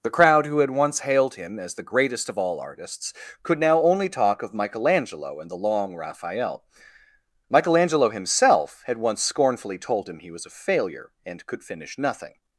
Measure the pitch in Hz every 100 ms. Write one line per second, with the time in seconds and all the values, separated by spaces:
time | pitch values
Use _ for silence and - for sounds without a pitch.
0 | 117 - 165 151 147 147 139 131 147 143
1 | 139 135 131 - 87 107 90 - 90 123
2 | 135 120 - 101 92 80 67 71 87 -
3 | - - - - - 160 156 160 165 190
4 | 190 147 104 101 110 104 104 113 131 175
5 | 117 78 71 73 80 87 104 107 98 85
6 | 78 80 87 104 113 - _ _ - _
7 | _ _ _ _ _ 135 170 165 175 156
8 | 117 107 92 - 254 110 73 - - 117
9 | 113 104 - - 135 120 104 92 - 110
10 | 92 80 87 85 - - - 180 98 69
11 | - _ 87 87 - 120 - 87 78 -
12 | 139 113 71 _ _